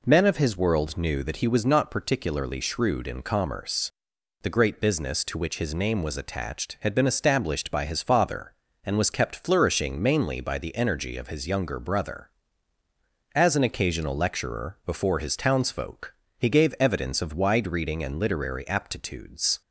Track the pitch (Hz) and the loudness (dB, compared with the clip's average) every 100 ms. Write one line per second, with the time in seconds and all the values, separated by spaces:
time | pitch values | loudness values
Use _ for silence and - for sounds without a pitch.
0 | - 156 202 175 135 90 90 80 76 - | 6 6 6 4 0 2 2 4 0 -2
1 | 82 71 69 - 117 120 113 151 - 107 | -2 0 -2 -2 2 2 4 2 0 -6
2 | - 131 - 73 65 65 - - 117 65 | -2 -2 0 -2 -4 -4 -6 0 0 0
3 | 62 62 - 107 85 52 - - - _ | -4 -8 -2 -2 -2 -4 -6 -6 -6 _
4 | _ _ _ _ - 113 110 - 107 87 | _ _ _ _ -2 4 2 4 0 0
5 | 69 - - 82 80 - 78 80 104 110 | -2 -2 -4 -4 -4 -2 -4 0 0 0
6 | 78 69 64 - 57 - - - 107 107 | -2 -4 -8 -8 -8 -6 -8 -4 0 2
7 | 131 - 151 135 82 71 - 76 71 82 | 2 2 2 2 0 -2 -2 -4 -2 -4
8 | - 123 98 50 - _ _ _ - 104 | 2 4 4 -2 -12 _ _ _ -2 0
9 | 104 - 120 - - 185 107 - 73 69 | 0 0 -2 -2 2 4 4 2 -2 0
10 | 113 156 90 64 65 69 80 107 120 76 | 0 2 0 -4 -4 -4 -4 -2 -2 -2
11 | 65 62 62 76 76 98 87 65 60 98 | -4 -8 -8 -8 -4 -2 -2 -6 -2 -2
12 | 85 - - _ _ _ _ _ _ _ | -2 -10 -16 _ _ _ _ _ _ _
13 | _ _ _ 143 170 143 127 - 92 82 | _ _ _ 2 4 4 2 2 0 2
14 | 78 71 90 - 64 57 58 - - 85 | -2 0 0 -2 -6 -6 -6 -8 -6 0
15 | 98 80 76 - 135 135 123 - 58 - | 2 2 -2 -2 2 2 0 -4 -8 -10
16 | - _ _ _ 120 147 156 - 131 95 | -16 _ _ _ 4 6 4 4 2 2
17 | 65 67 82 76 95 117 90 85 78 78 | -2 -2 -4 0 2 2 0 -2 -2 -2
18 | 69 71 107 82 65 65 - 98 - - | -4 -2 -2 0 -2 -6 -4 -4 -4 -12
19 | - - - - - - _ | -10 -12 -14 -4 -2 -2 _